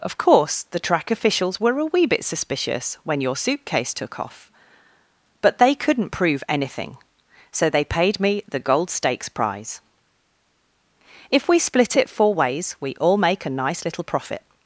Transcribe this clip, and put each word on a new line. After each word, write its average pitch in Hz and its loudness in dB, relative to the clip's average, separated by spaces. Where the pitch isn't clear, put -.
Of - -8
course 185 4
the - -6
track 165 -2
officials - -2
were 233 0
a 302 -2
wee 349 2
bit 220 -2
suspicious - -6
when 147 -2
your 131 -2
suitcase 160 -2
took - -10
off. - -12
But - 4
they 269 6
couldn't 254 0
prove 156 0
anything. 143 -6
So - 2
they 147 2
paid 180 0
me 202 0
the - -4
Gold 151 2
Stakes - -4
prize. 107 -6
If - 2
we 339 4
split - 2
it - 2
four 214 2
ways, 147 -2
we 135 -6
all 180 4
make 190 0
a 151 -2
nice 135 -4
little 170 -6
profit. - -6